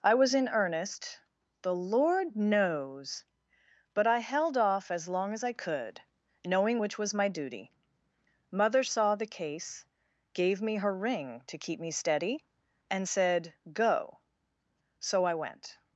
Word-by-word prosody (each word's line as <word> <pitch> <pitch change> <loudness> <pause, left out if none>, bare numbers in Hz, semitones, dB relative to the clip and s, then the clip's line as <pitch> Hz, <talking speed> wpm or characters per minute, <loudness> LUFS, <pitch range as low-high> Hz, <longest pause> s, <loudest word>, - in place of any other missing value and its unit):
I 215 - +8
was 265 +1 +6
in 265 -3 +3
earnest, 205 - -1 0.4
the 180 -1 -1
Lord 290 - +2
knows! 160 -11 0 0.7
but 210 +2 +3
I 230 +1 +6
held 280 +5 0
off 195 -4 +3
as 175 -1 -4
long 185 +2 -2
as 220 +2 -6
I 245 0 -1
could, - - -6 0.4
knowing 195 +6 +2
which 210 -1 -2
was 210 -1 -1
my 200 -1 +3
duty; 145 -10 -8 0.8
mother 220 +7 +4
saw 210 -3 +3
the 220 0 -4
case, 165 -6 -8 0.5
gave 190 +2 +1
me 220 -1 -1
her 200 -1 0
ring 185 - -4
to 160 - -10
keep 165 +2 -7
me 165 0 -6
steady, 170 - 0 0.4
and 190 -1 -1
said 175 -3 +1 0.2
'Go:' 225 +4 +1 0.8
so 190 -3 +2
I 175 - +2
went." 160 -2 -8
200 Hz, 145 wpm, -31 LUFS, 175-225 Hz, 0.8 s, I